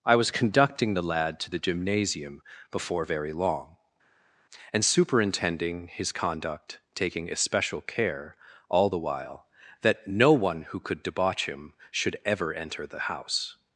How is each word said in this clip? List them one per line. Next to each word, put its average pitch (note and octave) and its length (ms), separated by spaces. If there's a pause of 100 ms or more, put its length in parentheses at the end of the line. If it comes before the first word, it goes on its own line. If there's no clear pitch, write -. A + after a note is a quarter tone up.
I A#2+ 120
was A#2 160
conducting B2 640
the F2+ 80
lad E2 380
to - 100
the E2+ 100
gymnasium F2+ 800 (300)
before F2 320
very D#2 300
long, E2 420 (1000)
and G#2+ 100
superintending F2 1040
his - 240
conduct, D#2+ 680 (160)
taking E2+ 360
especial - 480
care, D2+ 560 (320)
all G2 220
the F#2+ 100
while, C#2 480 (360)
that - 260
no A2+ 240
one F2+ 320
who - 160
could - 240
debauch F#2 440
him D2+ 260 (180)
should - 340
ever F#2 260
enter D#2 360
the D2+ 180
house. - 480 (220)